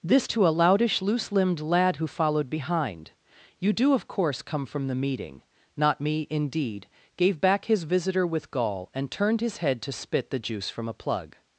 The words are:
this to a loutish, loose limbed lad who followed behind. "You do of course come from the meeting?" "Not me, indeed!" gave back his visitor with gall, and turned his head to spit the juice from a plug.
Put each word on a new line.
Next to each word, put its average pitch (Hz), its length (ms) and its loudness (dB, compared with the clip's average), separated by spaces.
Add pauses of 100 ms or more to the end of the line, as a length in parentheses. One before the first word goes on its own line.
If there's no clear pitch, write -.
this 240 240 4
to 208 220 2
a - 20 6
loutish, 180 520 4
loose 214 300 -2
limbed 185 280 2
lad 175 380 2
who 156 100 -2
followed 151 420 0
behind. 131 600 -4 (480)
"You 190 140 2
do 262 200 4
of 233 140 0
course 160 340 -2
come 143 240 -4
from 139 220 -4
the 131 80 -2
meeting?" 120 480 -4 (320)
"Not 151 240 2
me, 151 300 -2
indeed!" 143 580 -4 (300)
gave 175 240 2
back 196 240 2
his 208 180 2
visitor 180 420 0
with 160 260 -4
gall, 104 420 -2
and 135 180 -4
turned 214 300 0
his 226 160 -4
head 131 240 0
to 139 100 -8
spit - 380 -4
the 135 100 -2
juice 110 300 -6
from 117 180 -6
a 113 60 -6
plug. 92 420 -6 (240)